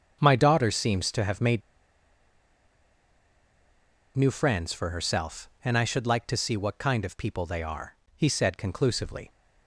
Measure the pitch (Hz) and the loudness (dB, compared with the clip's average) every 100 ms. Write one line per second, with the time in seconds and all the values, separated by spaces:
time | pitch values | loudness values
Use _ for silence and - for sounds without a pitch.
0 | _ _ 147 127 147 160 113 - 120 95 | _ _ 4 6 6 6 2 0 0 0
1 | - - 101 98 117 117 _ _ _ _ | 0 -2 -2 0 0 0 _ _ _ _
2 | _ _ _ _ _ _ _ _ _ _ | _ _ _ _ _ _ _ _ _ _
3 | _ _ _ _ _ _ _ _ _ _ | _ _ _ _ _ _ _ _ _ _
4 | _ 131 135 - 151 95 82 - 87 87 | _ 2 2 2 0 0 -2 -6 -4 -4
5 | - 92 80 - - _ 127 120 117 139 | -2 -2 -4 -12 -18 _ -2 0 0 -2
6 | 117 117 - 120 - 107 101 - 139 123 | 0 -2 0 -4 -2 -2 -4 -2 -2 -2
7 | 95 - 110 92 87 87 80 78 - _ | -4 -6 -8 -6 -6 -4 -6 -8 -12 _
8 | _ _ 151 - 104 - 98 - 131 - | _ _ 0 2 0 0 -8 0 0 0
9 | - - - _ _ _ | -6 -10 -14 _ _ _